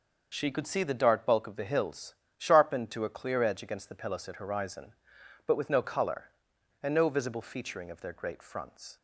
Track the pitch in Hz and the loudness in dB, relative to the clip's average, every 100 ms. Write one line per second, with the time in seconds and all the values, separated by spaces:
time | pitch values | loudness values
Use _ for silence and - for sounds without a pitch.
0 | _ _ _ - 143 135 143 190 165 120 | _ _ _ -4 -4 -4 -4 -4 -2 4
1 | 127 107 - 113 110 98 98 139 92 - | 6 6 4 2 2 -8 -2 0 0 -6
2 | - _ _ _ - 156 151 131 110 117 | -16 _ _ _ 8 8 8 0 -4 -4
3 | 107 - 131 127 113 95 104 101 - 101 | -4 -4 -4 0 0 0 -8 -10 -10 -10
4 | 107 92 - 90 98 101 95 - 69 _ | -6 -6 -8 -12 -6 -4 -4 -8 -16 _
5 | _ - - - - 135 139 139 123 139 | _ -20 -20 -12 0 0 4 2 2 -2
6 | 104 69 - _ _ _ _ _ 143 151 | -2 -2 -12 _ _ _ _ _ 0 2
7 | 165 139 123 117 - 123 - 95 87 85 | 4 2 -2 -6 -8 -10 -8 -10 -10 -10
8 | 92 85 87 78 - - 64 - - - | -10 -6 -8 -8 -10 -10 -10 -14 -20 -18